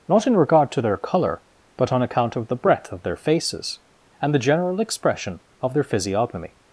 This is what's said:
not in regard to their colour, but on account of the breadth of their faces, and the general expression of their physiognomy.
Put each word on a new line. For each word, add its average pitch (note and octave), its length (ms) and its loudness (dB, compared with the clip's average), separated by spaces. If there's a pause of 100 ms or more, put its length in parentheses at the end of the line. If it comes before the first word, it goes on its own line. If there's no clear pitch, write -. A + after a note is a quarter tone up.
not G#3+ 200 4
in B3 100 4
regard D#3 340 4
to C#3+ 100 -2
their G#2 160 0
colour, C3 440 -2 (360)
but B2+ 140 0
on B2+ 100 2
account A#2+ 340 -2
of A#2 120 -4
the B2 80 -2
breadth - 360 0
of F#2 120 -12
their F2 120 -4
faces, - 640 -4 (420)
and D3 120 0
the D3 60 2
general F3 400 0
expression C3 600 -4 (220)
of C3 140 -4
their D3 80 2
physiognomy. G2 720 -2 (180)